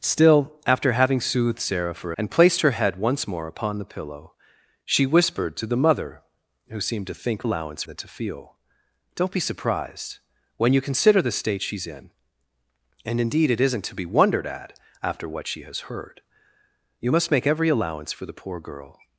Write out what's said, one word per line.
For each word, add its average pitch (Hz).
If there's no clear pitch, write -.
Still, 156
after 127
having 127
soothed 120
Sarah 87
for 85
and 107
placed 175
her 147
head 104
once 120
more 82
upon 104
the 101
pillow, 76
she -
whispered 131
to 113
the 120
mother, 107
who 110
seemed 101
to 87
think 117
allowance 80
than 78
to -
feel: 87
"Don't 185
be 185
surprised; -
when 120
you 135
consider 196
the 131
state 101
she's 92
in 71
and 117
indeed 127
it 120
isn't 127
to -
be 95
wondered 107
at 67
after 87
what 78
she -
has 76
heard 87
you 120
must 165
make 131
every 156
allowance 82
for -
the 82
poor 90
girl." 71